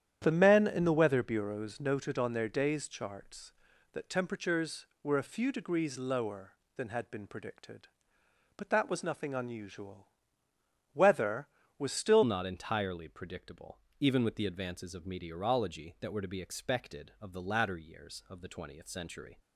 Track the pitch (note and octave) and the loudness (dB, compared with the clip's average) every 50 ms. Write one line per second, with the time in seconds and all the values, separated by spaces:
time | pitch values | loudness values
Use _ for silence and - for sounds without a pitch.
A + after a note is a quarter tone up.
0 | _ _ _ _ - D#3+ D#3+ E3+ F#3 G3 G#3 G#3+ G#3+ G#3 - - F3 E3+ D#3 D3+ | _ _ _ _ 2 4 6 10 10 10 10 10 8 4 2 2 4 4 6 6
1 | D#3+ D3 C3+ B2+ A2+ - A#2 G#2+ G2+ G#2 G#2 G#2 A2 G#2+ G#2 - D3 C3+ C#3+ C3+ | 6 6 6 4 2 2 0 -2 0 -2 -4 -6 -6 -8 -8 -4 0 0 0 0
2 | - - - C3+ B2 A#2+ A#2 A#2 A2+ A2 - C#3 C#3 D3 D#3 D3 - - - - | -2 -4 -2 0 0 0 0 -2 -2 0 0 0 0 2 0 -2 -4 -8 -8 -8
3 | A#2 G2+ G2+ G2 - - - - - - _ _ _ _ _ _ _ _ - - | -8 -8 -8 -10 -14 -16 -18 -18 -18 -20 _ _ _ _ _ _ _ _ -10 -10
4 | - _ - F#3 F#3 E3 G3+ - - F3+ F3 E3 E3 D3+ - - - _ _ _ | -10 _ -2 -2 -2 -2 -6 -6 -2 -2 0 0 -2 -4 -8 -12 -14 _ _ _
5 | - D3 C#3+ C#3 C3 - - - A#3 C4+ C4 A#3+ E3+ - F3 E3 D#3+ D3 B2+ C3 | -2 0 0 0 0 -4 -4 -2 -2 -2 -2 -4 -4 -2 -2 -2 -2 -2 -4 -6
6 | B2+ B2+ C3 B2+ A#2 G#2 G#2 G2 F#2+ F#2 _ _ _ _ _ - B2+ G2+ A#2+ A#2+ | -4 -2 -2 0 -2 -2 -6 -8 -16 -20 _ _ _ _ _ -8 -8 -4 -4 -6
7 | A2+ _ - G#2+ G2+ G2 - A2 - - - _ - - A2 G#2+ - - _ _ | -6 _ -10 -10 -10 -10 -12 -12 -12 -12 -14 _ -18 -18 -18 -18 -20 -20 _ _
8 | _ _ _ _ _ _ _ _ _ _ _ - G3+ _ A3 G#3+ G#3+ G3 F#3 D#3+ | _ _ _ _ _ _ _ _ _ _ _ -14 -2 _ 2 2 2 2 -4 -2
9 | - E3+ D3 - - D3 C3+ B2+ B2 A#2+ A#2+ A2 G#2 F#2+ - - G2+ G2 G2 G2 | -2 -6 -4 -4 -6 -4 -4 -4 -4 -4 -8 -8 -10 -12 -12 -14 -14 -14 -14 -20
10 | G2 _ _ _ _ _ _ _ _ _ _ _ _ _ _ _ _ _ _ C3+ | -20 _ _ _ _ _ _ _ _ _ _ _ _ _ _ _ _ _ _ 6
11 | F3+ G3+ F#3 - A2+ G#2 G#2+ B2 C#3+ _ _ _ _ _ _ _ C#3+ B2+ - - | 8 8 8 6 2 0 0 -4 -8 _ _ _ _ _ _ _ -4 -4 -4 -2
12 | - - G#3+ A3 G#3+ A#2 G2+ F2+ F#2 F#2+ F#2 F2+ - - A2 G#2+ G2+ F#2 F2+ E2+ | 4 6 8 8 8 6 2 0 -2 -4 -6 -6 -4 -2 0 0 0 0 -4 -6
13 | E2 D2+ _ - G2 E2+ F2+ E2+ _ - F2+ - - - - _ _ _ _ _ | -10 -14 _ -14 -12 -10 -10 -12 _ -14 -18 -18 -18 -20 -20 _ _ _ _ _
14 | C#3+ C#3 B2+ C3 A#2+ A2 - - G#2 G2 F2 F2+ F#2+ F2+ F2 - - F2 F2+ F2+ | 2 2 4 4 2 2 0 -2 -4 -4 -2 -4 -6 -6 -6 -8 -10 -10 -12 -10
15 | D#2+ F#2+ F#2 F2+ F2 E2 D#2+ E2+ G2 A2+ B2+ B2+ G#2+ F2+ D2+ D#2 D2 C#2+ - _ | -8 -8 -8 -8 -8 -10 -8 -4 0 2 2 2 2 -2 -4 -10 -14 -16 -14 _
16 | - F2+ F#2+ G#2+ F#2+ F2+ G2 F#2 F2 - - - - - C3 A#2+ - - - C#2+ | -10 -6 -6 -6 -6 -4 -6 -8 -8 -8 -12 -10 -4 -2 -2 -2 -4 -10 -14 -14
17 | D2+ - - _ G#2+ F#2 F2 F#2 F2+ F#2 G#2+ A2+ A2+ G2 F#2 E2 D#2+ D#2+ E2+ - | -14 -16 -18 _ -16 -12 -10 -8 -6 -2 0 0 0 0 -2 -8 -10 -16 -18 -18
18 | D2 - - - _ _ F#2+ F2+ F2 - - - E2 C#2+ C#2+ D#2 - - - F#2 | -18 -16 -16 -16 _ _ -16 -14 -14 -12 -10 -10 -10 -10 -12 -16 -14 -10 -8 -8
19 | E2+ E2 - - B1+ A#1 - - _ _ _ | -8 -8 -10 -12 -14 -14 -18 -20 _ _ _